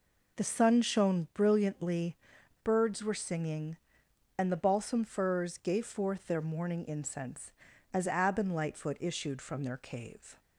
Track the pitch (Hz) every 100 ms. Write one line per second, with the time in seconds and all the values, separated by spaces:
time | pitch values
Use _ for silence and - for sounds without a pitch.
0 | _ _ _ - - - 226 240 226 -
1 | 196 185 160 - 208 214 202 - 175 170
2 | 170 - - - _ _ - 220 226 202
3 | 214 202 - 165 160 156 156 160 _ _
4 | _ _ _ - 185 175 196 202 - 233
5 | 220 - 185 180 175 - - 196 226 -
6 | 190 196 - 165 160 160 175 170 - 151
7 | 147 - 127 147 - _ - - _ 185
8 | 180 170 190 202 196 165 151 - 156 139
9 | 170 - 151 135 - 143 131 127 - 123
10 | 113 - - - _